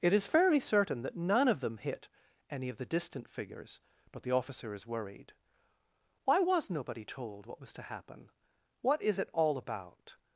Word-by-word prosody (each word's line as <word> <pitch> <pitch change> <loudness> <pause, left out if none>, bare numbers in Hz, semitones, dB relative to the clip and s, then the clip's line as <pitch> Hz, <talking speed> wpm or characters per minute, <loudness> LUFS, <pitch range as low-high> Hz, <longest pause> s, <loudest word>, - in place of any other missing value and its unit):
It 175 +2 +5
is 205 -1 +6
fairly 320 - +6
certain 200 - +2
that - - -5
none 200 +10 +4
of 225 - +4
them 115 -4 -3
hit 105 - -6 0.4
any 130 -2 -5
of 125 - -8
the 130 - -6
distant 170 +4 -2
figures, - - -10 0.3
but - - -12
the 125 - -3
officer 125 -4 -1
is 100 +2 -10
worried. 110 -4 -7 0.9
Why 275 +7 +6
was 360 - +3
nobody 125 -9 -5
told 105 -3 -9
what - - -12
was - - -14
to - - -11
happen? - - -12 0.5
What 280 +5 +3
is 205 -2 +1
it - - -1
all 155 -3 +3
about? 95 -7 -9
150 Hz, 185 wpm, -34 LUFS, -, 0.9 s, is